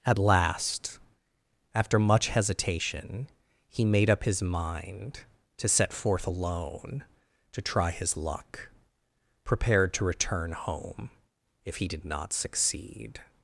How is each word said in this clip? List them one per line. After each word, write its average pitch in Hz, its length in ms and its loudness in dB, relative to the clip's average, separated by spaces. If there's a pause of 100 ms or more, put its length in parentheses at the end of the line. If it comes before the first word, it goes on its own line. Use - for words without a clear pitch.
At 113 140 4
last, 95 800 2 (760)
after 110 240 2
much 107 300 4
hesitation, 101 960 -2 (400)
he - 180 0
made 104 240 6
up 104 140 4
his 101 180 0
mind 90 800 -6 (360)
to - 100 -2
set - 260 4
forth 98 320 0
alone 87 800 -4 (480)
to - 100 -8
try 87 300 0
his - 260 -4
luck, - 540 -8 (720)
prepared 95 500 2
to - 120 -2
return 85 480 -2
home 82 580 -8 (540)
if - 120 -8
he 95 100 -2
did 78 200 -8
not 76 260 -6
succeed. - 880 -4 (240)